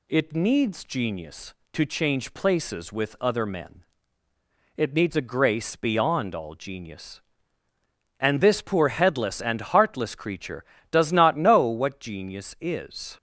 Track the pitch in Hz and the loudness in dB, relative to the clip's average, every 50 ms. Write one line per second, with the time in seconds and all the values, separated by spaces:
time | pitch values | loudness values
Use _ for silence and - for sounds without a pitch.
0 | _ _ - 160 156 - 151 160 170 220 269 285 285 214 - - - - - 131 | _ _ 0 0 0 0 -2 0 2 2 2 2 2 0 -4 -8 -12 -6 -4 -2
1 | 120 113 101 90 82 76 - - - - - _ _ _ - - 156 143 - - | -2 -2 -2 -6 -8 -12 -14 -18 -18 -20 -20 _ _ _ -2 -2 -2 -2 -2 -2
2 | 165 147 139 131 - - _ - - 196 185 165 - - 104 85 87 - 101 110 | 0 0 0 -2 -4 -8 _ -2 0 0 0 0 -2 -6 -8 -8 -8 -8 -4 -4
3 | 110 104 - _ - 127 117 117 110 104 95 87 80 76 - 87 _ _ _ _ | -4 -4 -4 _ -2 -2 0 0 -4 -4 -6 -8 -10 -12 -18 -20 _ _ _ _
4 | _ _ _ _ _ _ _ _ _ _ _ _ _ _ _ - 156 143 139 160 | _ _ _ _ _ _ _ _ _ _ _ _ _ _ _ -2 -2 0 2 2
5 | 170 165 - 156 131 113 120 127 139 120 107 117 - - - - - 117 107 110 | 0 2 0 -2 -4 -2 0 2 2 2 2 0 -4 -10 -10 -4 -2 0 2 2
6 | 113 147 170 156 113 95 85 82 78 76 78 - - 101 95 92 87 80 76 - | 2 2 0 -2 -4 -4 -6 -8 -10 -10 -14 -14 -12 -12 -10 -10 -12 -12 -14 -16
7 | - - - - _ _ _ _ _ _ _ _ _ _ _ _ _ _ _ _ | -16 -20 -20 -20 _ _ _ _ _ _ _ _ _ _ _ _ _ _ _ _
8 | _ _ _ _ 131 139 143 135 165 208 202 - - - 196 175 151 135 - - | _ _ _ _ 2 2 4 6 6 6 4 4 -4 -2 2 2 2 2 2 2
9 | 175 190 147 127 113 98 - - 110 117 113 110 - - - 190 214 208 - 131 | 2 2 2 0 -4 -4 -4 -4 -4 -4 -4 -4 -6 2 4 4 4 4 0 -6
10 | 117 104 - - - 110 98 92 - - 82 73 _ _ _ _ _ _ - 160 | -6 -6 -6 -8 -8 -8 -8 -6 -8 -10 -12 -12 _ _ _ _ _ _ 2 2
11 | 160 147 175 180 165 160 143 147 160 208 233 190 135 117 113 113 127 139 135 _ | 4 4 6 6 6 6 6 4 4 6 6 6 4 2 0 0 -2 -4 -4 _
12 | - 120 104 95 95 95 95 98 98 - - - 156 170 170 104 69 62 - - | -10 -10 -8 -8 -8 -8 -10 -10 -12 -14 -16 -10 -8 -6 -6 -6 -8 -12 -14 -14
13 | - - - - | -14 -14 -14 -16